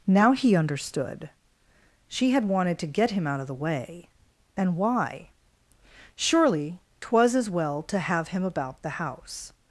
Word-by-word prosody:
Now 205 +5 +7
he 260 -5 +4
understood; 150 -5 -3 0.8
she 255 0 +1
had 270 -5 +2
wanted 180 -3 0
to 170 - -5
get 220 +11 +1
him 195 -6 -2
out 140 -1 -2
of 135 - -8
the 140 - -8
way. 160 +4 -6 0.5
And 185 -2 +1
why? 225 +6 -1 0.9
Surely 180 - +2 0.2
'twas 240 +1 +4
as 250 -4 +1
well 155 -5 -2
to 200 +6 -3
have 170 -3 -1
him 185 0 -3
about 140 -8 -5
the - - -6
house. - - -8
185 Hz, 155 wpm, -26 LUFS, 155-225 Hz, 0.9 s, Now